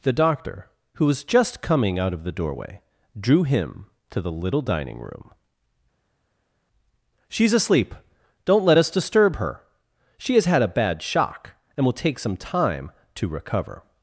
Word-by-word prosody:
The 130 - +1
doctor, 160 +1 -1 0.3
who - - +1
was 145 -1 +1
just 240 +8 +2
coming 110 - +1
out 95 0 -1
of 85 -2 -9
the 90 - -5
doorway, 80 -7 -7 0.4
drew 135 - +4
him 135 - -2 0.2
to - - -4
the 90 - -5
little 95 - -3
dining 70 -8 -4
room: - - -15 2.0
"She's 225 0 +2
asleep, 235 - +3 0.5
don't 195 +2 +5
let 165 -2 +7
us 165 -1 +5
disturb 195 +4 +3
her. - - -6 0.6
She 260 - -2
has 225 - +6
had 175 -6 +4
a 105 -7 0
bad - - -1
shock - - -2 0.2
and 135 - 0
will 125 - +3
take 150 +1 -3
some 100 -5 -5
time 70 -4 -3 0.2
to - - -4
recover." - - -6
140 Hz, 160 wpm, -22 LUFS, -, 2.0 s, let